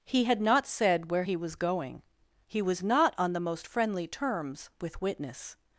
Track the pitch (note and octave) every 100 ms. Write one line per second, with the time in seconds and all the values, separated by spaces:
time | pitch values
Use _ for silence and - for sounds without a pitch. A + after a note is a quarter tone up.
0 | - C4 A#3+ A3+ G#3+ C4 - - G#3 E3+
1 | E3 F3 F3+ F3 E3+ - F3 F#3 C3+ B2
2 | _ _ _ _ _ G#3+ F#3 F3+ F#3+ B3+
3 | E4 - F3+ F3 F3 E3 - B3 A3 F#3+
4 | E3 - C#4 F#3+ C#3+ C#3+ - _ E3 -
5 | F#3+ G3 C#3 - - - _